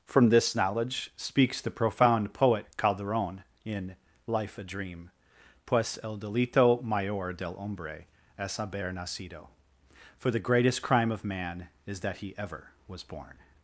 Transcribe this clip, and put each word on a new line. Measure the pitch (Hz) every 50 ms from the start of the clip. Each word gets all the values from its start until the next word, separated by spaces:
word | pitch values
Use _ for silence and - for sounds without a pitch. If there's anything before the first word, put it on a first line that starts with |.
| _
From | - - 139 123 113
this | 113 117 - - -
knowledge | 117 95 95 101 113 117 127 127 - - - _
speaks | - - - - 139 131 120 - -
the | - 110
profound | - - 117 110 - - 127 117 117 110 104 98 -
poet | - 139 127 113 104 - - _
Calderon | - - 107 98 95 101 101 110 113 101 85 92 95 - _ _ _ _
in | 113 104 101 92 92 92 _ _ _ _ _ _
"Life | - 113 110 107 98 -
a | - 98
Dream", | 87 95 98 98 92 87 87 85 87 _ _ _ _ _ _ - - _ _ _
"Pues | - 131 117 113 - - - -
el | 110 110
delito | 104 104 104 104 120 127 120 - 143 123 120 120 123 131
mayor | 113 107 101 98 101 104 98 90 90
Del | 90 87 95 85 90
hombre | - 101 104 101 87 82 76 78 78 - _ _ _ _ _ _ -
es | 98 95 -
haber | - 107 98 92 101 95 92
nacido." | 92 90 87 - - - 95 85 85 78 - - _ _ _ _ _ _ _ _ _ - - - _ _
("For | - 131
the | 113 113
greatest | 92 123 123 120 123 127 120 -
crime | - - 135 120 113 113
of | 113 101 -
man | 104 95 92 90 87 87 87 87 - _ _ _
Is | - 101 92
that | - 101 92 -
he | 107 95 - -
ever | 104 87 82 69 - - _ _ _ -
was | 95 87 -
born.") | _ 90 73 65 - - - - _ _ _